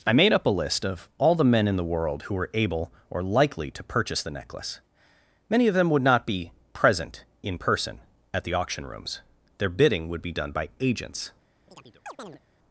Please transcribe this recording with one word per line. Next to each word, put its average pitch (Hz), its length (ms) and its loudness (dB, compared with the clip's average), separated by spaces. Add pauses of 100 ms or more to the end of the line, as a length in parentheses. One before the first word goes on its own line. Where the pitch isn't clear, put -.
I 110 80 4
made 185 200 6
up 202 140 2
a 107 80 2
list 78 280 -2
of 95 240 -6 (120)
all 160 160 4
the 160 100 2
men 113 220 6
in 101 80 2
the 90 80 0
world 82 400 -2
who - 100 -6
were 92 220 -2
able 85 360 -2 (200)
or 90 100 -4
likely 95 480 0
to - 140 -14
purchase - 400 -2
the 80 100 -8
necklace. - 480 -12 (720)
Many 233 180 4
of 190 80 2
them 180 140 4
would 147 140 4
not 127 220 4
be 90 280 -4 (180)
present - 540 0 (180)
in 95 140 -6
person 85 420 -2 (340)
at 92 120 -4
the 87 100 -4
auction 87 320 -4
rooms; 55 360 -12 (360)
their 98 120 -2
bidding 90 400 2
would 82 120 -6
be 85 100 -8
done 78 200 -6
by 78 160 -4 (140)
agents. - 500 -4 (1400)